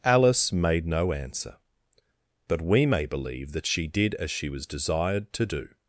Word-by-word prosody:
Alice 125 0 +6
made 85 -2 +1
no 85 +2 0
answer, 70 -2 -7 0.9
but 80 - -1
we 105 - +5
may 105 - +2
believe 70 -1 -7
that - - -6
she 85 -2 +1
did 105 +7 +1
as - - -5
she 75 - -3
was 70 -2 -8
desired 95 +6 -2
to 115 - 0
do. - - -6
85 Hz, 175 wpm, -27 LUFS, 75-105 Hz, 0.9 s, Alice